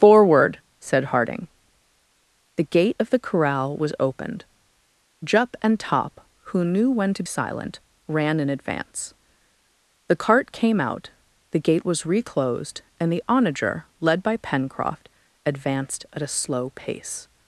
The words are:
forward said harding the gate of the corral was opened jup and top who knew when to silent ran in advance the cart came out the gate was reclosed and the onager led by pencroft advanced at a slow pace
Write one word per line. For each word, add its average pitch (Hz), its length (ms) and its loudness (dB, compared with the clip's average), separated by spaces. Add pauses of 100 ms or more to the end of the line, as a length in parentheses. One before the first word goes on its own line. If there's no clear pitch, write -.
forward 202 600 8 (180)
said 139 340 -2
harding 127 340 -2 (1080)
the 175 80 -2
gate 175 340 2
of 226 140 -2
the 254 80 2
corral 143 580 -2
was 151 220 -2
opened - 460 -4 (800)
jup 226 380 0
and 220 180 0
top - 460 -4 (200)
who 180 200 -2
knew 196 240 0
when 202 240 0
to 196 100 -6
silent - 560 -8 (280)
ran 156 320 0
in 139 120 -2
advance - 640 -8 (920)
the 175 80 2
cart 240 360 2
came 226 280 0
out 110 300 -4 (400)
the 170 100 -2
gate 160 260 2
was 175 200 -2
reclosed 151 800 -4 (160)
and 170 120 0
the 170 160 -4
onager 170 600 0 (120)
led 160 220 2
by 220 160 -2
pencroft - 720 -4 (340)
advanced 139 720 -4
at 147 80 -8
a 147 140 -8
slow 127 400 -4
pace - 520 -12 (220)